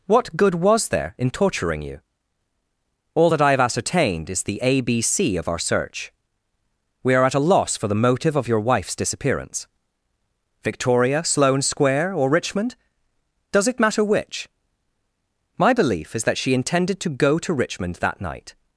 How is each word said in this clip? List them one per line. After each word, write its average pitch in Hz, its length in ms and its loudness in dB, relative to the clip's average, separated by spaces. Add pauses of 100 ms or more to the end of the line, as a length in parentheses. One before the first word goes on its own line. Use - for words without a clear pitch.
"What 233 280 2
good 185 200 2
was 202 320 2
there 76 300 -4
in 123 140 0
torturing 85 500 -2
you? 69 200 -12 (1120)
All 165 180 4
that 160 140 2
I 143 80 6
have 135 100 6
ascertained 117 680 0
is 92 140 -4
the 101 180 -6
A 131 180 2
B 120 200 0
C 113 360 0
of 82 120 -4
our 85 100 -2
search. - 540 -4 (880)
We 131 120 2
are 131 100 4
at 131 100 0
a 143 60 2
loss 147 360 2
for - 120 -4
the 104 140 0
motive 131 340 0
of 120 120 -2
your 113 120 0
wife's 113 360 -2
disappearance. 98 680 -4 (960)
Victoria, 123 640 0
Sloane 135 380 2
Square, 147 520 0
or 135 160 0
Richmond 196 460 -2 (760)
does 196 180 2
it 247 120 -4
matter 220 240 2
which? - 420 -2 (1080)
My 208 160 4
belief 120 420 0
is 113 100 -4
that 113 140 -2
she 135 140 -2
intended 175 480 -2
to 147 160 -6
go 151 240 2
to - 140 -4
Richmond 90 420 -4
that - 240 -4
night. 76 340 -10 (220)